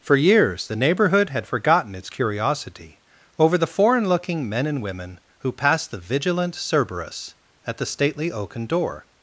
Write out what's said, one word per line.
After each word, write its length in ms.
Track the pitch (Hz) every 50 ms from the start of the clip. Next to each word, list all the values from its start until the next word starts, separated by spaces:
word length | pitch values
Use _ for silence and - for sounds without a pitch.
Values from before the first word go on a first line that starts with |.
For 140 | _ - 143
years 520 | 135 147 180 220 220 160 101 87 - -
the 80 | - 113
neighborhood 540 | 107 127 147 180 185 214 170 175 202 202 170
had 160 | 139 120 104
forgotten 480 | - - 117 - 151 160 175 139 104 98
its 160 | 92 -
curiosity 920 | - - - 127 110 104 104 107 131 147 - - - - - 85 80 - _ _ _ _ _ _ _ _
over 220 | - 156 160 175 170
the 80 | 165
foreign 420 | - - - 202 226 254 247 220 185
looking 400 | 180 170 - - 170 160 135 104
men 160 | 104 120 139
and 160 | 151 151 135
women 380 | 107 98 92 92 90 90 92 - _ _ _ _
who 100 | - 131
passed 400 | 123 - 139 143 156 156 - -
the 80 | - 95
vigilant 560 | 87 87 123 143 139 180 175 175 180 175 165
Cerberus 800 | - - - - 151 123 - 92 87 - 90 - - - - - _ _ _ _ _ _
at 120 | - 113 -
the 80 | 123
stately 440 | - - - 143 147 - 151 156 170
oaken 360 | 123 107 101 - - 117 113
door. 420 | 113 160 180 165 95 73 76 - _ _ _